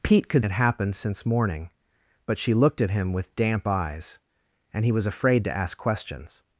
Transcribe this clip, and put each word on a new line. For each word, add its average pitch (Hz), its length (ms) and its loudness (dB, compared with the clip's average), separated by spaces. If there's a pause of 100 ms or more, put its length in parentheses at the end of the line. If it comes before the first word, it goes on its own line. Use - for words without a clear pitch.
Pete 208 240 4
could 127 180 2
had 107 120 0
happened 104 440 0
since - 280 -4
morning, 104 460 0 (560)
but 110 140 -2
she 113 160 2
looked 135 260 4
at 98 80 2
him 92 240 0
with 92 220 -4
damp 110 320 0
eyes, 78 500 -4 (560)
and 113 100 -2
he 120 80 4
was 110 140 0
afraid 123 380 2
to 78 120 -4
ask 92 220 -4
questions. - 640 -6 (180)